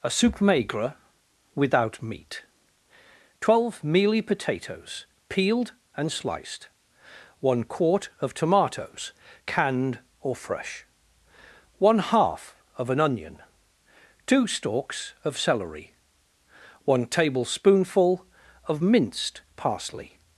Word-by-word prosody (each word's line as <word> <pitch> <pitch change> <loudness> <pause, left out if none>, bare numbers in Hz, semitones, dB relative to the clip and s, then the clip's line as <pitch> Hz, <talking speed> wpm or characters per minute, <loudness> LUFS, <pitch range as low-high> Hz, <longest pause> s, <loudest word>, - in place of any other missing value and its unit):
A - - -1
Soup 240 -3 +3
Maigre 195 - +2 0.6
(without 125 -5 +1
Meat). 110 -3 -11 1.0
Twelve 230 -4 +2
mealy 200 +8 +3
potatoes, 205 0 -5 0.2
peeled 215 +4 +1 0.2
and 150 +3 -3
sliced. - - -7 0.7
One 130 -3 +1
quart 175 - 0
of 135 - -4
tomatoes, 190 +5 0 0.3
canned 130 -2 0 0.2
or - - -4
fresh. - - -8 0.9
One 215 +3 +6
half 210 +3 +1 0.2
of 125 0 -5
an 130 - +1
onion. 140 -8 -1 0.8
Two 260 -2 +4
stalks 410 - -4
of - - -4
celery. - - -2 0.9
One 130 -3 +3
tablespoonful 180 - +3 0.4
of 160 0 -2
minced 220 +7 +2 0.2
parsley. - - -6
180 Hz, 95 wpm, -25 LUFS, 135-210 Hz, 1.0 s, One